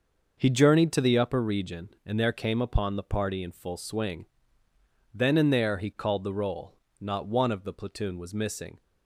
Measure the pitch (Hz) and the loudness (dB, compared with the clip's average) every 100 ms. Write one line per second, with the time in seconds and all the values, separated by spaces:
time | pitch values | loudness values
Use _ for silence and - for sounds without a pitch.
0 | _ _ _ _ 131 123 143 156 165 - | _ _ _ _ 2 6 6 6 4 2
1 | 127 120 120 131 110 101 90 85 92 _ | 4 4 2 0 0 -2 -4 -10 -12 _
2 | - 107 113 - 110 113 120 113 101 101 | -4 0 0 0 -2 -2 0 0 0 -4
3 | - 104 98 95 90 - 90 87 - 107 | -2 -2 0 -4 -8 -10 -8 -8 -6 -4
4 | 107 80 - _ _ _ _ _ _ _ | -4 -6 -14 _ _ _ _ _ _ _
5 | _ 104 127 156 151 131 110 98 104 - | _ -2 2 4 4 4 2 -2 -6 -4
6 | 110 101 98 98 101 85 90 _ _ _ | -2 0 -2 -2 -4 -4 -12 _ _ _
7 | 101 101 98 117 127 101 98 - 101 - | -6 -6 -2 0 2 0 -6 -10 -12 -6
8 | 104 90 87 104 107 - 85 85 _ _ | -6 -6 -8 -4 -4 -6 -12 -14 _ _